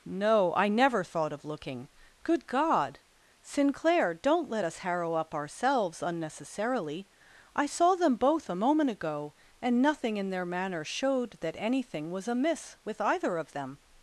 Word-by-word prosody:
"No, 205 Hz, -2 st, +3 dB
I 185 Hz, +3 st, +5 dB
never 225 Hz, -1 st, +4 dB
thought 160 Hz, -3 st, -2 dB
of 145 Hz, 0 st, -10 dB
looking. 145 Hz, -4 st, -9 dB, 0.4 s
Good 330 Hz, +1 st, 0 dB
God! 295 Hz, +5 st, +2 dB, 0.5 s
Sinclair, 285 Hz, -, +2 dB
don't 295 Hz, -, +2 dB
let 220 Hz, -5 st, -1 dB
us 165 Hz, -1 st, -3 dB
harrow 175 Hz, -2 st, -2 dB
up 160 Hz, 0 st, -3 dB
ourselves 180 Hz, -, 0 dB
unnecessarily! 170 Hz, -, -4 dB, 0.4 s
I 285 Hz, -, +1 dB
saw 345 Hz, +6 st, +4 dB
them 330 Hz, -8 st, +4 dB
both 280 Hz, +5 st, +2 dB
a 180 Hz, -, -3 dB
moment 280 Hz, -, +3 dB
ago, 150 Hz, -6 st, -6 dB, 0.3 s
and 245 Hz, 0 st, +2 dB
nothing 285 Hz, -6 st, +2 dB
in 195 Hz, -1 st, -3 dB
their 185 Hz, -1 st, -3 dB
manner 180 Hz, -2 st, -4 dB
showed 255 Hz, -, -1 dB
that 160 Hz, -1 st, -5 dB
anything 210 Hz, -, -3 dB
was 190 Hz, +4 st, -6 dB
amiss 275 Hz, +6 st, -1 dB
with 215 Hz, 0 st, -7 dB
either 295 Hz, -, +1 dB
of 160 Hz, -3 st, -6 dB
them." 140 Hz, 0 st, -9 dB
205 Hz, 160 wpm, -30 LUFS, 165-270 Hz, 0.5 s, I